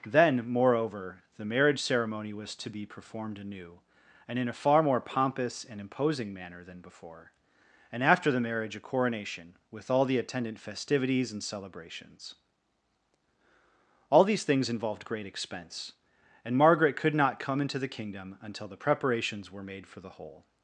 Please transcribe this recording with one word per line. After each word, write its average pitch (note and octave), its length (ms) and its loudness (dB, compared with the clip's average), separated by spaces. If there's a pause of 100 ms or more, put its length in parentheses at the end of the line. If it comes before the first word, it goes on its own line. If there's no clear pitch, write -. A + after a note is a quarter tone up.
Then, B2+ 420 6
moreover, A2+ 760 2 (140)
the A2 80 -10
marriage C3 340 2
ceremony A2 540 -2
was G#2 220 -12
to - 140 -10
be G#2 160 -8
performed G#2+ 520 -12
anew, F#2 420 -14 (480)
and A#2+ 120 -4
in B2 80 0
a A#2+ 60 -4
far D3 280 6
more C3+ 200 2
pompous C3 640 -2
and A2 160 -12
imposing A#2+ 540 -4
manner F2 300 -14
than F2+ 180 -16
before, E2 500 -18 (600)
and A#2+ 120 -4
after D#3 280 6
the B2 80 2
marriage A2+ 360 -4
a G#2+ 40 -12
coronation, G#2+ 800 -4 (120)
with G#2+ 220 -10
all C3 140 4
the C3 120 0
attendant A2+ 400 -4
festivities B2+ 760 0
and G#2 120 -8
celebrations. E2+ 920 -12 (1700)
All D#3 140 10
these G3+ 200 4
things C3+ 260 2
involved G#2+ 360 -4
great G#2+ 220 -6
expense, - 680 -10 (520)
and A#2+ 100 0
Margaret D3+ 400 6
could D#3 200 0
not C#3 240 2
come C#3 200 -2
into C#3+ 200 -2
the C3 100 -4
kingdom G2 520 -10
until G#2+ 280 -12
the F#2+ 80 -14
preparations A#2 760 0
were G2 120 -12
made G2 220 -12
for - 140 -20
the F#2 120 -16
whole. D#2 340 -16 (180)